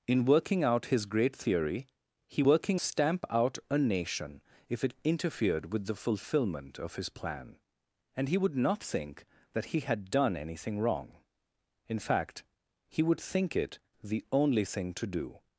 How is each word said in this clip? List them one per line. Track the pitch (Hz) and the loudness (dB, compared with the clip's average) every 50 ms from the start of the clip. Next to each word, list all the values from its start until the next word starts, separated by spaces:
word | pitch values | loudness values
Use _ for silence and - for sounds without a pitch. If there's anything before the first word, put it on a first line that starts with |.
| _ | _
In | - 127 127 123 | 2 2 4 6
working | 127 143 160 - - 196 185 156 | 6 6 6 6 2 0 2 4
out | 123 120 120 - | 4 2 2 2
his | - 135 113 104 | 2 0 0 0
great | 98 104 110 117 135 131 | 0 2 2 2 2 0
theory, | - - 117 95 85 78 76 85 120 135 _ _ _ _ _ _ _ _ | -2 0 2 2 2 2 0 -2 -4 -6 _ _ _ _ _ _ _ _
he | _ - - 139 | _ -2 2 6
working | 135 151 165 - - 190 180 | 6 4 4 2 0 -2 -2
stamp | - - - - 147 151 175 180 - - | -2 -2 0 0 2 2 0 -2 -4 0
out | 120 117 120 131 - - _ _ | 2 2 2 2 0 -6 _ _
a | 139 | 0
nation | 147 143 117 98 90 85 - - - 78 71 73 69 _ _ - - _ _ | 2 2 2 2 0 0 -4 -6 -8 -8 -10 -12 -16 _ _ -20 -20 _ _
if | 120 - - | -2 -2 -2
it | 127 - _ _ | -4 -4 _ _
interfered | 151 165 165 - 165 - - 117 98 82 78 76 82 101 | 0 0 0 -2 -4 -2 0 2 2 2 0 -2 -2 -4
with | 110 98 | -2 -2
the | 101 107 | -2 -6
fulfillment | - - 120 110 98 - - - 151 127 101 82 71 69 67 67 - | -2 -2 -2 -2 -2 -2 0 0 0 2 0 -2 -4 -8 -12 -10 -10
of | 85 85 - | -10 -8 -6
his | - 92 - | -6 -8 -8
plan, | _ - - 85 76 69 64 58 - _ _ _ _ _ _ _ _ _ _ _ _ | _ -8 -6 -6 -6 -6 -10 -16 -18 _ _ _ _ _ _ _ _ _ _ _ _
and | - 139 131 | -4 -2 0
he | 165 | 0
would | 196 185 190 147 | 0 0 0 0
not | 131 123 156 208 - - | 2 2 2 0 -2 -4
think | - - 92 73 73 76 - - _ _ _ _ _ _ | -4 -4 -4 -4 -6 -12 -16 -20 _ _ _ _ _ _
that | 113 107 | -4 -4
he | - - 160 | -2 -4 -4
had | 123 135 120 107 98 95 | 0 0 -2 -2 -2 0
done | 131 135 139 113 92 | 2 2 2 2 0
anything | 76 76 80 82 - - - 104 104 | -2 -4 -6 -8 -8 -6 -4 -2 0
wrong. | 110 120 95 69 - - - - _ _ _ _ _ _ _ _ _ _ _ _ _ | 2 2 0 0 -4 -10 -18 -20 _ _ _ _ _ _ _ _ _ _ _ _ _
In | - 113 107 | -6 -6 -6
fact, | - - 131 92 80 - - - - _ _ _ _ _ _ _ _ | 0 0 0 0 0 -4 -10 -18 -20 _ _ _ _ _ _ _ _
he | _ - - 160 | _ -2 0 2
would | 165 165 - | 2 2 0
think | - - - 185 190 170 - | -2 -2 0 0 0 0 0
it | 92 76 - - - _ _ _ _ - | -2 -2 -2 -6 -18 _ _ _ _ -4
the | 101 107 113 - _ | -2 -2 -4 -2 _
only | - 139 147 147 127 110 101 | 2 2 4 4 4 2 0
thing | - - 104 92 90 87 | 0 -4 -4 -4 -4 -4
to | - 120 | -6 -6
do. | 101 90 85 71 60 62 - _ _ _ | -4 -2 -4 -4 -4 -10 -16 _ _ _